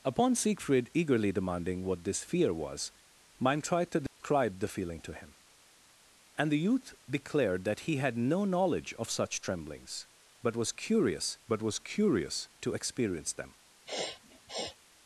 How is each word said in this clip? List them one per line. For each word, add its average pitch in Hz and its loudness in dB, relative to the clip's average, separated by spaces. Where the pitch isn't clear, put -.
Upon 233 2
Siegfried 139 2
eagerly 123 4
demanding 90 -2
what 92 -2
this 95 -2
fear 151 2
was, 73 -6
Mime 139 2
tried 175 0
to 175 2
describe 127 0
the 104 -2
feeling 85 -4
to - -10
him; - -16
and 151 2
the 147 4
youth 214 0
declared 117 0
that 104 0
he 160 0
had 131 0
no 143 2
knowledge 180 0
of 113 -6
such - -2
tremblings, 76 -8
but 117 0
was 117 0
curious 143 0
but 107 0
was 107 0
curious 143 0
to 123 -2
experience 92 -2
them. 67 -10